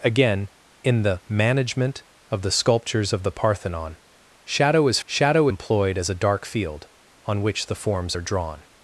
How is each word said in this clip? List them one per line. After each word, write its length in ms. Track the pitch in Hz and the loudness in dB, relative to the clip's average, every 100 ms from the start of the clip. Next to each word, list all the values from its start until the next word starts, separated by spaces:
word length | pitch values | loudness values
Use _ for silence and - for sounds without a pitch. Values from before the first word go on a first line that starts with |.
Again, 460 | 123 113 123 98 101 _ _ _ | 2 4 2 2 -4 _ _ _
in 200 | 131 120 | 0 2
the 180 | 104 90 - | 2 0 -2
management 720 | 107 110 135 123 - 127 - - _ _ | 2 2 2 0 -2 -2 -4 -18 _ _
of 100 | 104 | -4
the 100 | 98 | -2
sculptures 640 | - - 117 - 113 101 | 0 2 2 0 -2 -2
of 100 | 101 | -2
the 80 | 95 | -4
Parthenon, 680 | - 110 101 98 82 80 80 _ _ _ _ | 0 0 0 -4 -8 -10 -14 _ _ _ _
shadow 440 | - - 143 160 143 | -8 0 4 4 4
is 120 | 110 | 0
shadow 440 | - - 143 156 143 | -4 0 2 4 2
employed 500 | 98 - 110 98 95 | 0 0 2 2 0
as 120 | 90 | -4
a 60 | |
dark 300 | 92 104 101 | 0 0 0
field 420 | - 117 87 76 - _ _ _ | -2 -4 -4 -8 -16 _ _ _
on 160 | - 104 | -4 -2
which 260 | 104 98 - | -2 -2 -6
the 80 | |
forms 400 | 101 110 95 90 | -4 -2 -2 -2
are 80 | 87 | -6
drawn. 440 | 87 95 82 76 - _ | -2 -2 -4 -10 -20 _